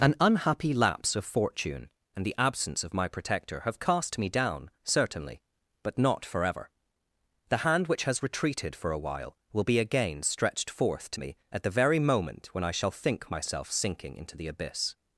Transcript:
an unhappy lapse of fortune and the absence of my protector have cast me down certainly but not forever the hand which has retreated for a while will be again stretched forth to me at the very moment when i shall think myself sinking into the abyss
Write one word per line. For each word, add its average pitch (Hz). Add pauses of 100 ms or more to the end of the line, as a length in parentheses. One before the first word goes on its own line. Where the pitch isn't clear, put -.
an 143
unhappy 165
lapse 117
of 101
fortune 71 (280)
and 95
the 104
absence -
of 85
my 92
protector 87
have 117
cast -
me 101
down 90 (120)
certainly 78 (400)
but 104
not 127
forever 90 (800)
the 117
hand 165
which -
has 127
retreated 139
for 85
a 78
while 69 (180)
will 104
be 117
again 110
stretched -
forth 90
to -
me 69 (120)
at -
the 101
very 131
moment 113
when 90
i 87
shall 95
think -
myself 73
sinking -
into -
the 80
abyss - (220)